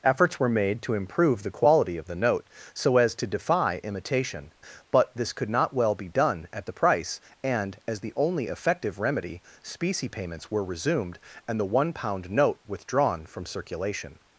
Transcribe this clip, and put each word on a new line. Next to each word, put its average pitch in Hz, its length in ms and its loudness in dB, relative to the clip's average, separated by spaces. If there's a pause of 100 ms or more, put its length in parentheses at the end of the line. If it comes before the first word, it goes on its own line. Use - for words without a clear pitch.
Efforts 139 360 4
were 127 100 2
made 107 320 2
to 117 140 -2
improve 104 480 2
the 101 100 -4
quality 120 460 4
of 80 80 -10
the 87 100 -8
note, 104 320 0 (260)
so 127 220 2
as 120 180 6
to - 120 -4
defy 104 580 0
imitation; 101 680 -4 (380)
but - 220 6
this 113 200 -4
could 104 160 -4
not 131 240 0
well 113 200 2
be 98 140 -6
done 104 460 0
at 104 100 -8
the - 80 -8
price, 123 480 0 (240)
and, 104 420 -2
as 110 140 -4
the 110 160 -10
only 147 320 0
effective 104 500 -2
remedy, 95 440 -2 (200)
specie - 460 -6
payments 87 420 -8
were 107 140 0
resumed, 92 560 -2 (260)
and 110 140 -2
the 101 60 2
one 135 260 2
pound 95 380 -6
note 123 360 2
withdrawn 101 600 -2
from 92 180 -12
circulation. 90 760 -8 (180)